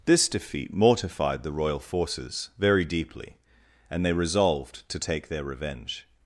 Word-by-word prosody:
This 170 +1 +8
defeat - - -6
mortified 95 - +3
the 80 - -5
royal 75 -1 -1
forces 70 -5 -4
very 100 -2 +5
deeply, 80 0 -6 0.5
and 85 +2 -2
they 85 - +3
resolved 85 -6 +1
to - - -4
take - - -3
their 80 -3 -5
revenge. 70 -3 -7
85 Hz, 145 wpm, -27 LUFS, 70-95 Hz, 0.5 s, This